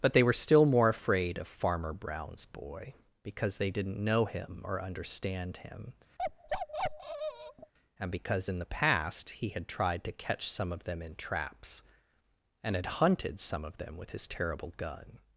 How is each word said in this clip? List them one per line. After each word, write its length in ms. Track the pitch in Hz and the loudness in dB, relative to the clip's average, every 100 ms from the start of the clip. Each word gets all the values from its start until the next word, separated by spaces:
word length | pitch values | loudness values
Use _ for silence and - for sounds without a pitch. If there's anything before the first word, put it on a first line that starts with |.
But 120 | 135 | 8
they 100 | 127 | 8
were 100 | 120 | 8
still 320 | 120 - 151 | 6 8 8
more 240 | 151 123 113 | 10 8 6
afraid 480 | 107 - 98 87 87 | 4 2 2 2 -2
of 100 | - | -8
Farmer 460 | - 90 85 80 | -2 0 2 -2
Brown's 540 | 80 80 78 78 85 - | -4 -6 -6 -8 -8 -8
boy, 480 | - 69 73 - - _ _ | -8 -10 -10 -10 -16 _ _
because 360 | 104 - 104 - | -12 -2 -2 0
they 100 | 98 | -2
didn't 340 | 98 98 98 | 0 -2 -2
know 220 | 104 110 | 2 2
him 360 | 104 92 92 90 | 2 -2 -8 -8
or 160 | 95 92 | -6 -4
understand 760 | 95 87 - - 98 92 90 - | -4 -6 -6 -4 -4 -4 -6 -8
him, 360 | - - 110 - _ - 719 - - - 622 605 762 - 571 587 605 480 508 - - _ _ _ | -12 -12 -12 -14 _ -8 -8 -8 -6 -6 -4 -4 -4 -4 -12 -6 -6 -6 -16 -18 -20 _ _ _
and 100 | 95 | -6
because 400 | 98 - 98 95 | -4 -2 -2 -2
in 120 | 90 | -4
the 60 | 85 | -6
past 640 | - 151 104 78 - - | 0 2 2 0 -4 -6
he 180 | - 107 | -6 -6
had 180 | 87 82 | -6 -8
tried 380 | - 92 85 | 0 0 0
to 80 | - | -6
catch 360 | - - - - | -8 -6 -4 -2
some 240 | - 92 | -2 -2
of 120 | 85 | -4
them 180 | - 85 | -6 -6
in 140 | 82 - | -8 -10
traps 680 | - 90 101 - - - _ _ _ _ _ _ _ _ | -4 -4 -4 -8 -12 -12 _ _ _ _ _ _ _ _
and 140 | 113 90 | -2 -2
had 100 | 92 | -2
hunted 540 | - 165 185 - 90 | 4 4 4 0 -2
some 240 | - 78 | 0 0
of 140 | 78 - | -6 -8
them 180 | 82 80 | -10 -8
with 160 | - | -8
his 160 | - - | -6 -6
terrible 440 | - 85 76 78 - | -2 -2 -2 -8 -8
gun. 420 | 82 69 - - _ | -8 -8 -14 -20 _